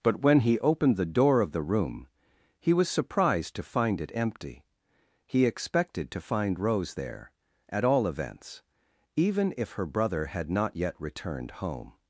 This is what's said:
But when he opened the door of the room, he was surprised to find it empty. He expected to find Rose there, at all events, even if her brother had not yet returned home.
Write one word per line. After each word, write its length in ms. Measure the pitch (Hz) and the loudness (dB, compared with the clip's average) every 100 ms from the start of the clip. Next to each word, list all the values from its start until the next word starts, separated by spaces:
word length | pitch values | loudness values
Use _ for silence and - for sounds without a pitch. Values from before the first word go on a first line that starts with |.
But 180 | 117 104 | 2 2
when 200 | 143 147 | 6 6
he 180 | 120 117 | 6 4
opened 380 | 139 160 143 95 | 2 2 2 2
the 80 | |
door 360 | 85 82 139 131 | 2 4 4 4
of 100 | 92 | 2
the 100 | 80 | -2
room, 460 | 76 107 76 58 62 _ _ _ _ _ | 0 0 0 -6 -14 _ _ _ _ _
he 140 | - | 0
was 160 | 170 175 | 2 2
surprised 640 | - - - 175 92 78 | -2 -2 0 2 0 -2
to 80 | - | -10
find 360 | - 127 117 90 | -4 -2 0 0
it 120 | 76 | -2
empty. 500 | 113 113 - 69 60 _ _ _ _ _ _ | -2 -4 -4 -14 -14 _ _ _ _ _ _
He 200 | _ 127 | _ 2
expected 680 | 120 - - 170 175 - - | 2 0 -2 -2 0 -6 -6
to 100 | 95 | -8
find 400 | - 110 101 87 | -4 -2 0 0
Rose 360 | 104 107 90 | 0 0 -2
there, 380 | - 65 53 55 _ _ _ _ | -6 -8 -10 -16 _ _ _ _
at 140 | 101 | 0
all 240 | 123 135 101 | 2 2 0
events, 540 | 71 65 50 - - _ _ _ _ _ - | -2 -8 -10 -18 -20 _ _ _ _ _ 0
even 380 | 190 196 196 - | 0 2 -2 -2
if 140 | 110 | -6
her 140 | - 87 | -4 -4
brother 400 | 107 110 82 78 | -2 -2 -2 -4
had 240 | 92 78 | -6 -2
not 280 | 95 107 - | 0 0 -2
yet 180 | 87 - | -4 -4
returned 540 | 76 - 90 69 62 | -10 -8 -8 -6 -8
home. 420 | - 92 65 50 _ | -8 -6 -6 -12 _